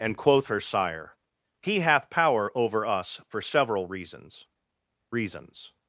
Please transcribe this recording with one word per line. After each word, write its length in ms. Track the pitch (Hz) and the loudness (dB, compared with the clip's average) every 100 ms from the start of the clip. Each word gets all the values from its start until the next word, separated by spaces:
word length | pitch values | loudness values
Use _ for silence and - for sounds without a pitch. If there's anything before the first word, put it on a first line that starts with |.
and 160 | 110 | -4
quoth 320 | 107 147 139 135 | 2 4 4 4
her 140 | 104 | -4
sire, 560 | - 104 90 80 78 _ _ _ _ _ | -2 -2 -2 -4 -12 _ _ _ _ _
"He 200 | 190 208 | -4 0
hath 280 | 165 143 - | 4 2 2
power 440 | - 160 117 104 | 2 2 2 0
over 320 | 127 117 107 107 | 0 0 0 0
us 340 | 98 90 - _ | -2 -4 -14 _
for 140 | 107 | -10
several 480 | - 151 123 101 90 | 0 0 2 0 -4
reasons 580 | 95 85 - - - _ _ _ _ _ _ _ | -10 -12 -18 -20 -20 _ _ _ _ _ _ _
reasons. 640 | 120 104 80 - - - _ | -4 -4 -8 -16 -20 -20 _